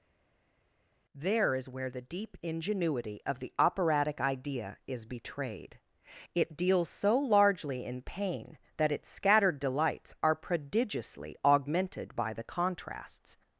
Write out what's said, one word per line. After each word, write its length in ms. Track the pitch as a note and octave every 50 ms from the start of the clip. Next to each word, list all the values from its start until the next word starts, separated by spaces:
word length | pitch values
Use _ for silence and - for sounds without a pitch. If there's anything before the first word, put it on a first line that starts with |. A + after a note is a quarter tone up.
| _ _ _ _ _ _ _ _ _ _ _ _ _ _ _ _ _ _ _ _ _ _ _
There 420 | C#3 C#3+ F#3 A3 A3+ G#3 D3+ C3
is 140 | C3 B2+ C#3
where 200 | B2 C3 C3 C3
the 120 | B2+ B2+
deep 340 | B2 _ E3+ F#3+ A3 - - -
ingenuity 760 | - E3+ D#3+ E3 D#3 F#3+ G#3+ F#3+ F3 E3 D3 B2 - G#2+ G#2+ - _
of 140 | - C3+ -
the 140 | C3+ - _
operatic 640 | - D3 E3+ - - F3+ D#3+ D3+ D3 D3 D3+ C#3+ -
idea 560 | B2+ C#3 C#3 C3 B2+ C#3+ C#3 B2 G#2 G2 - _ _
is 200 | - C3 A#2+ A2
betrayed. 760 | A2+ B2 A#2+ - - - - C#3 B2 G#2+ E2 D2+ - - - _ _ _ _ _ - - - - _ _
It 220 | F3 E3+ - D3+
deals 340 | - F3+ F3+ F#3+ F3+ E3+ -
so 280 | - - - G#3 A3+
largely 680 | C4+ D4 B3 G#3+ G3+ G3+ G3+ F#3+ - - C#3+ C3 B2+ -
in 160 | A#2+ B2 B2+
pain 560 | B2+ - - F3+ G#3 F#3+ D#3 A#2 A2 - - - _ _ _
that 160 | - D#3 D3+
its 160 | D3 - -
scattered 520 | - - - - G3 G#3 A3 G3+ F#3 D#3 C3+
delights 540 | C#3+ C3+ B2+ C#3+ D#3+ D3+ F2+ - _ - - _
are 140 | - D#3 D#3+
prodigiously 1000 | - - - F3+ D#3+ C#3+ C#3 - A3 B3 G#3 - B2+ A2 - - - D2 D#2 - - -
augmented 720 | C#3+ C#3+ C#3+ C3+ C#3 D3+ F3+ F#3+ F#3 - A2+ F#2+ F#2+ -
by 180 | - A2+ A2 A2
the 100 | G2 A2+
contrasts. 920 | - - F3 F3 F#3 F3+ - - - - A#1 - - - - _ - - _ _ _ _